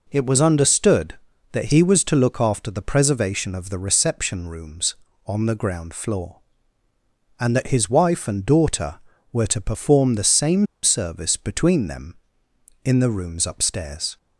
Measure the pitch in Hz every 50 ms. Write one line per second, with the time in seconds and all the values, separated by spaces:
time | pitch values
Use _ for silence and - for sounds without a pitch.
0 | _ _ - 143 127 123 135 127 151 165 156 143 139 - - - - 208 160 98
1 | 78 - - - - _ _ _ _ _ - 120 - 110 143 156 175 180 196 180
2 | - - 165 143 123 123 - - 120 110 101 - - 113 92 104 - - - 139
3 | 143 143 147 113 107 95 101 - - 101 92 92 87 95 98 90 95 98 - -
4 | - 165 - _ - - 104 90 85 85 82 82 82 78 78 85 - - - -
5 | - _ _ _ _ - 101 107 110 113 113 107 - 101 90 85 85 85 - -
6 | - 117 107 95 87 87 - _ _ _ _ _ _ _ _ _ _ _ _ _
7 | _ _ _ _ _ _ _ _ 123 120 120 127 - - 135 123 104 - 117 151
8 | 180 170 175 - - - 101 98 98 127 143 160 156 143 - - 85 71 - -
9 | - - _ _ _ _ - 117 110 - - 110 - - 110 - - - 147 139
10 | 135 131 117 104 101 - - - 143 151 175 196 208 - _ _ - - - -
11 | 92 85 82 - 82 - - - _ 107 - - - 127 - 147 104 78 69 65
12 | 67 82 - - _ _ _ _ _ _ _ _ _ - _ _ _ 120 127 127
13 | 127 123 110 95 90 85 82 82 - 90 - - - - - 104 80 71 73 78
14 | - - - _ _ _ _